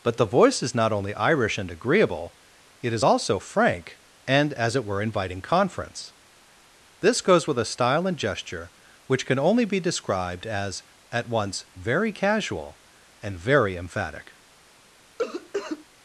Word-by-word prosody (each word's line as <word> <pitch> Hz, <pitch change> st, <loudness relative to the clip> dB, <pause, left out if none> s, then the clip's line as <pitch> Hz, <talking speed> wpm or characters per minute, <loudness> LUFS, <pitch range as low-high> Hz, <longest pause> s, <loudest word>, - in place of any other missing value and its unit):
But -, -, 0 dB
the -, -, +4 dB
voice 250 Hz, -, +5 dB
is 135 Hz, -, -3 dB
not 110 Hz, -1 st, +3 dB
only 100 Hz, -1 st, -3 dB
Irish 110 Hz, +1 st, +2 dB
and 100 Hz, -5 st, -6 dB
agreeable, 85 Hz, -2 st, +1 dB, 0.5 s
it 120 Hz, -, -3 dB
is 115 Hz, -, +1 dB
also -, -, +4 dB
frank -, -, 0 dB, 0.3 s
and 140 Hz, +2 st, +4 dB
as 115 Hz, -1 st, -1 dB
it 135 Hz, -, 0 dB
were 100 Hz, -1 st, -4 dB
inviting 100 Hz, -4 st, -4 dB
conference. 175 Hz, -, -2 dB, 0.9 s
This 235 Hz, -, +4 dB
goes 175 Hz, -3 st, +5 dB
with 150 Hz, -, -1 dB
a 115 Hz, -, +1 dB
style 130 Hz, -, +1 dB
and 185 Hz, -3 st, -2 dB
gesture 135 Hz, -, -6 dB, 0.4 s
which 130 Hz, -1 st, 0 dB
can 130 Hz, 0 st, +1 dB
only 205 Hz, -, +4 dB
be 200 Hz, -2 st, -1 dB
described 90 Hz, -, -3 dB
as 100 Hz, -4 st, -5 dB, 0.3 s
at 120 Hz, 0 st, -3 dB
once 100 Hz, -5 st, -3 dB
very 120 Hz, -, 0 dB
casual 205 Hz, 0 st, -2 dB, 0.4 s
and 100 Hz, -3 st, -9 dB
very 105 Hz, -, +3 dB
emphatic. 90 Hz, 0 st, -8 dB
120 Hz, 145 wpm, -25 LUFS, 100-165 Hz, 0.9 s, voice